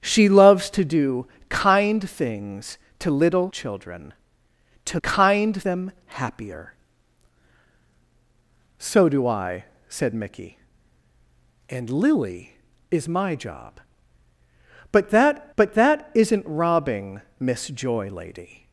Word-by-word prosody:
She 215 -2 +4
loves 200 0 +8
to 195 -2 -1
do 135 -5 -2 0.2
kind 200 +1 +2
things 100 - -9 0.2
to 170 - -3
little 170 +5 +1
children 85 - -12 0.7
to - - -4
kind 200 +1 +2
them 185 0 -5
happier." 110 -6 -11 2.0
"So 190 -6 +3
do 135 -3 -1
I," 90 -6 -5 0.2
said - - -5
Mickey. 105 -3 -12 1.1
"And 125 -2 -10
Lily 140 - -2 0.3
is 165 -2 -2
my 180 -1 -3
job. 130 - -15 1.1
But 205 -1 +3
that 290 +7 +3
but 215 -1 +2
that 300 +7 +3
isn't 220 -2 +2
robbing 155 -12 -2 0.2
Miss 125 -2 -4
Joy 120 -7 -6
Lady. 90 -1 -17
165 Hz, 105 wpm, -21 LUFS, -, 2.0 s, loves